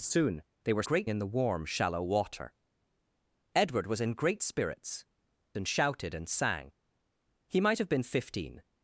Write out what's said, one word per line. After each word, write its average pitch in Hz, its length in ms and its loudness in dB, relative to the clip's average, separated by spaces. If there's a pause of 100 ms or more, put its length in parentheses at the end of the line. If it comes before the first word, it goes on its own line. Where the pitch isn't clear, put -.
Soon 113 400 2 (200)
they 113 100 2
were 104 100 2
great 165 280 0
in 104 100 0
the 101 80 0
warm, 104 400 0
shallow 87 360 0
water. 92 520 -2 (1000)
Edward 123 300 4
was 107 140 -2
in 117 140 0
great 170 280 0
spirits. - 640 -4 (500)
And 98 120 -2
shouted 139 460 0
and 82 140 -6
sang. 82 440 -2 (760)
He 180 120 2
might 214 180 2
have 202 100 -2
been 131 140 2
fifteen. 87 600 -4 (220)